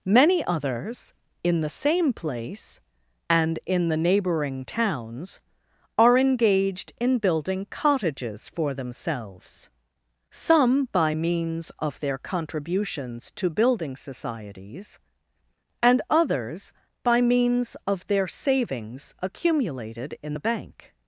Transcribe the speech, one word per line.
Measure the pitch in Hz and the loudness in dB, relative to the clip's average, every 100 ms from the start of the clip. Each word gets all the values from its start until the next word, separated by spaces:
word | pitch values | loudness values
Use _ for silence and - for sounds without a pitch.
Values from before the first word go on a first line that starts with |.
Many | 185 220 311 370 | 6 6 6 4
others, | - 160 135 120 180 247 - _ _ _ | 0 0 0 -4 -6 -10 -14 _ _ _
in | 175 170 | 0 2
the | 151 | 0
same | - 285 349 320 | 0 0 2 0
place, | - 160 123 117 208 - - _ _ _ _ _ | 0 -4 -4 -6 -8 -10 -12 _ _ _ _ _
and | 165 160 160 - | 2 2 -2 0
in | 180 170 | 0 2
the | 156 | 2
neighboring | 170 196 185 165 143 131 | 2 2 2 0 -2 -4
towns, | 127 - 220 139 113 117 180 - _ _ _ _ _ | -6 -2 -2 -2 -6 -8 -10 -12 _ _ _ _ _
are | - 233 247 | 4 6 6
engaged | 269 247 220 196 196 185 - - | 4 4 4 4 2 -2 -10 -2
in | 247 254 | 0 2
building | 190 160 147 190 196 | 2 2 0 -4 -4
cottages | - 294 277 175 139 120 104 - | 0 2 2 0 -2 -6 -6 -8
for | - 147 | -2 -2
themselves, | 131 123 120 - 135 107 92 - - - _ _ _ _ _ _ | -2 -6 -4 -4 -4 -6 -14 -16 -16 -16 _ _ _ _ _ _
some | - - 330 247 269 269 | -8 4 4 6 2 2
by | 185 156 | 0 2
means | 156 165 170 165 165 165 - | 2 0 0 -2 -4 -6 -4
of | 151 - | -6 -2
their | 139 135 | -4 -4
contributions | - 180 160 156 147 185 208 - 123 117 - | -4 -4 -4 -6 -2 -2 -2 -4 -6 -8 -10
to | - 180 | -4 -2
building | 156 240 233 151 131 | 2 2 2 -4 -8
societies, | - 131 135 113 104 98 98 139 208 - _ _ _ _ _ _ _ _ | -10 -8 -6 -6 -10 -12 -12 -12 -14 -18 _ _ _ _ _ _ _ _
and | 240 247 - | 4 4 4
others | 311 294 147 113 175 - _ _ _ | 2 4 0 -2 -8 -12 _ _ _
by | 240 240 | 2 4
means | 240 247 247 247 240 - | 4 4 4 2 -2 -6
of | - 190 - | -2 -2 0
their | 196 190 | 0 0
savings | - 285 269 233 123 107 127 - - | -2 0 0 0 -4 -6 -10 -12 -8
accumulated | 185 - 339 311 208 131 113 113 143 - | -8 -2 0 2 0 -4 -6 -6 -8 -8
in | 151 | -6
the | 147 | -4
bank. | 220 226 82 - - _ | -2 -4 -6 -18 -20 _